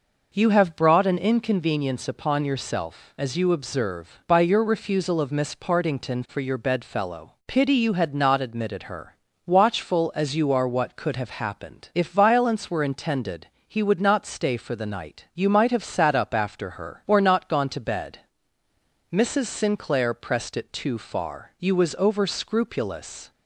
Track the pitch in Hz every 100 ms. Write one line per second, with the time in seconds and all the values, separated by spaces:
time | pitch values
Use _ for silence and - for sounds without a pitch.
0 | _ _ _ 196 220 208 185 - 160 170
1 | 196 180 202 233 226 196 160 151 139 127
2 | - - 156 147 143 135 - 104 82 -
3 | - - 139 139 180 165 127 139 104 87
4 | 82 - - 170 175 208 220 220 - 190
5 | 180 165 139 147 147 - - 175 165 135
6 | - 123 123 - 135 131 127 127 - 117
7 | 92 82 80 _ - 254 277 269 226 180
8 | 160 143 139 135 127 113 110 98 - 87
9 | - _ _ _ - 180 220 - - 175
10 | 165 - 151 151 147 131 127 123 120 -
11 | 156 127 123 - 110 - 80 - - 175
12 | 165 190 208 240 240 220 - 170 143 131
13 | - 139 101 85 - _ _ 220 202 175
14 | 202 208 - - 147 120 - 113 107 98
15 | 78 - - - 196 208 240 240 - -
16 | 156 135 104 110 104 - 95 - 82 -
17 | - 208 196 185 - 147 135 143 117 101
18 | 73 - _ _ _ _ _ _ _ _
19 | _ 180 240 285 233 - 208 208 - 139
20 | 120 120 - 120 - 123 - - 147 117
21 | - 98 82 71 - _ 180 180 170 -
22 | 196 202 190 - - 220 233 - 104 80
23 | - - - _